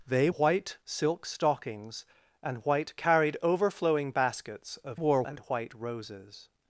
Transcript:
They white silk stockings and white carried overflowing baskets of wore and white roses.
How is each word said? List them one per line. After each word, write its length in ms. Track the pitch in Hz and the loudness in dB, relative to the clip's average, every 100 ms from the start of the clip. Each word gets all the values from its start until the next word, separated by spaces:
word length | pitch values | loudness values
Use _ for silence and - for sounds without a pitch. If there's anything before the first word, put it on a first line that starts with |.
| - | 0
They 220 | 127 147 | 2 2
white 480 | 175 151 190 - - | 4 2 2 -4 -16
silk 400 | - - 151 170 | -12 -2 0 -2
stockings 800 | - - 156 135 123 107 110 - - _ _ _ | -8 0 2 2 -6 -10 -12 -14 -18 _ _ _
and 220 | 151 123 | -8 -4
white 320 | 143 143 151 - | 0 0 0 -2
carried 420 | 170 160 151 147 | 4 4 4 2
overflowing 720 | 170 175 202 - 170 151 143 | 0 2 0 2 0 2 0
baskets 680 | 135 127 - - 107 - - | 0 0 -2 -12 -14 -14 -14
of 160 | 139 | -12
wore 280 | 123 156 135 | -2 2 2
and 160 | 123 143 - | 2 -8 -6
white 240 | 123 113 | -4 -4
roses. 760 | 113 117 117 107 98 98 - - _ | -8 -8 -8 -10 -16 -16 -20 -20 _